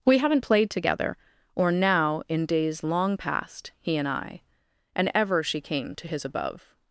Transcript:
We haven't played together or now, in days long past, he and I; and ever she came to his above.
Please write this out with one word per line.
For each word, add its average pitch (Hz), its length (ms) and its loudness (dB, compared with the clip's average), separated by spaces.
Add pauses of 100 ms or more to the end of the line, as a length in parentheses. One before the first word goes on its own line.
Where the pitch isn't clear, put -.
We 262 120 8
haven't 285 260 2
played 214 280 4
together - 480 -2 (380)
or 180 160 2
now, 175 580 2
in 165 160 0
days 156 400 0
long 180 320 0
past, - 640 -8
he 160 160 -2
and 143 100 -2
I; - 360 -6 (520)
and 185 180 0
ever 196 300 0
she - 160 -4
came 147 360 -6
to - 120 -14
his 156 180 -6
above. - 520 -8 (160)